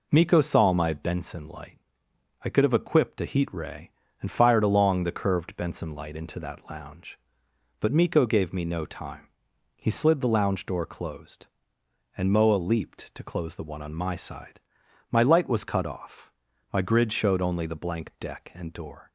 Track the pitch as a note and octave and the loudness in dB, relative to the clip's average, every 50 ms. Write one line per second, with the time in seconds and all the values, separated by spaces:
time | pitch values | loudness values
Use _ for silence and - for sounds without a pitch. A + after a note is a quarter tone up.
0 | _ _ - D#3 E3+ E3+ F3+ D#3+ C#3 - - B2+ G#2+ F#2+ F2+ F2+ E2 E2 D#2 - | _ _ 4 4 4 6 4 4 4 4 4 6 6 6 4 2 2 0 -2 -2
1 | - F2 F2 F2 E2 - - E2 D2+ D2 D2+ - D#2+ - - _ _ _ _ _ | -2 -2 -2 -2 -4 -6 -10 -10 -10 -12 -14 -14 -16 -16 -20 _ _ _ _ _
2 | _ _ _ _ _ _ _ _ - F#2+ - - C3+ C3+ B2 A2 - - - F3+ | _ _ _ _ _ _ _ _ -8 0 2 4 4 4 2 0 0 4 2 2
3 | C3 - _ - F2+ - - C3+ C#3 - - E2+ D#2 D2+ D2+ D#2 E2+ - _ _ | 2 2 _ -6 -6 -2 0 0 0 0 -4 -8 -8 -8 -10 -14 -16 -18 _ _
4 | _ _ _ _ - G2+ - - A#2+ A#2+ A#2+ A2 G#2 G2+ G2+ G#2 G2+ G2 F#2 F#2 | _ _ _ _ -8 -8 4 4 6 6 6 4 4 4 4 4 4 4 2 2
5 | F2 E2+ - - - G2+ F#2 F2 E2 - - - F2 F2 D#2+ - - D#2+ D2+ D2 | 0 -2 -4 -2 -2 0 0 0 -2 -6 -10 -6 -6 -6 -6 -6 -8 -8 -8 -8
6 | D2 D2+ D2+ D#2+ D#2+ D#2 - - D2+ D2 C#2+ - _ - D#2 D2+ D2+ D2 D2 E2+ | -10 -10 -8 -10 -10 -10 -10 -10 -10 -10 -10 -12 _ -14 -14 -12 -12 -14 -18 -18
7 | - - - _ _ _ _ _ _ _ _ _ _ _ _ _ - A2 C3+ D#3+ | -20 -20 -20 _ _ _ _ _ _ _ _ _ _ _ _ _ -2 0 2 2
8 | F3 E3 - D#3 B2+ A2+ A#2 G#2 F#2+ F2+ G2 F#2 E2+ E2+ E2+ E2 D#2 - - - | 2 4 4 2 2 4 2 2 2 0 -2 -4 -4 -2 -2 -4 -4 -6 -8 -12
9 | D#2 C#2+ C#2+ - - _ _ _ _ _ _ _ _ _ _ _ _ A#2 G#2 - | -12 -12 -12 -14 -18 _ _ _ _ _ _ _ _ _ _ _ _ -2 -2 2
10 | - D#3 D#3+ C#3 C3 A#2+ A2 G#2+ G2+ G2+ G2 F#2 - - F#2 F2 E2 - - - | 2 2 2 2 2 2 2 2 2 2 0 -2 -4 -4 -4 -4 -4 -6 -6 -8
11 | F2 D#2 D2 D2 D#2 - - _ - _ _ _ _ _ _ _ _ _ _ _ | -8 -8 -8 -10 -16 -20 -20 _ -20 _ _ _ _ _ _ _ _ _ _ _
12 | _ _ _ - F#2+ F#2+ G2+ G#2+ A2 A2 G#2+ F#2+ F2 F#2 A#2 A2+ D#2+ - _ - | _ _ _ -2 0 2 4 4 6 4 4 2 2 0 0 0 0 -6 _ -20
13 | - - _ - - - - G2 E2+ E2 - - D#2+ D2+ D2+ D2+ D2+ D2+ D#2 E2 | -20 -16 _ -14 -14 -6 -6 -6 -6 -4 -8 -10 -10 -10 -10 -10 -8 -8 -6 -4
14 | F2 F#2 F2+ - - - - - - - _ - _ _ _ _ _ _ _ _ | -4 -4 -4 -4 -8 -10 -12 -12 -16 -20 _ -20 _ _ _ _ _ _ _ _
15 | _ _ - A#2 A#2+ C3 D#3+ F3+ - - B2 G#2+ - - - G2 E2+ E2 C2 - | _ _ 2 2 4 6 4 4 4 0 -2 -2 -2 -2 -2 -2 -2 -2 -8 -10
16 | - - - - - _ _ _ _ _ _ _ _ _ - G2 F#2 F#2 A2+ A#2 | -14 -18 -20 -20 -20 _ _ _ _ _ _ _ _ _ -2 -2 0 4 4 2
17 | A#2+ A2+ - - - G2+ F#2+ F2+ F#2 F2+ F2 F2 E2 D#2+ D#2+ D#2 - F2 E2+ E2 | 4 2 0 0 0 2 2 2 0 0 0 -2 -4 -4 -6 -6 -4 -6 -4 -6
18 | D#2+ - _ _ - D2+ C#2+ - _ - - F2+ F2 E2 D#2+ - D#2+ D2 C2+ - | -8 -12 _ _ -10 -10 -10 -10 _ -18 -14 -10 -10 -10 -8 -10 -12 -12 -12 -16
19 | - _ | -20 _